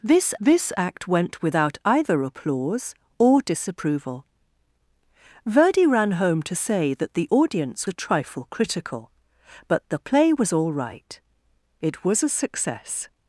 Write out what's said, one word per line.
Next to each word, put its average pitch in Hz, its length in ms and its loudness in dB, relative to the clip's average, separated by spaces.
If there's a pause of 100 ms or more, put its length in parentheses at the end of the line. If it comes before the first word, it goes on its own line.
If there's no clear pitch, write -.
This 311 360 2
this 302 360 2
act - 300 -6
went 175 360 0
without 151 420 0
either 202 380 2
applause 139 720 -4 (240)
or 262 220 6
disapproval. 147 840 -4 (1200)
Verdi 330 420 4
ran 214 260 4
home 170 300 2
to 180 120 -8
say 165 400 0
that - 200 -6
the 170 160 -2
audience 214 580 0
a 190 60 -6
trifle - 580 -4
critical, 139 600 -6 (580)
but - 200 -2
the 151 100 -4
play 311 340 2
was 254 200 0
all 160 200 0
right 123 480 -10 (640)
it 160 180 -4
was 202 200 0
a 294 80 -2
success! - 760 -8 (200)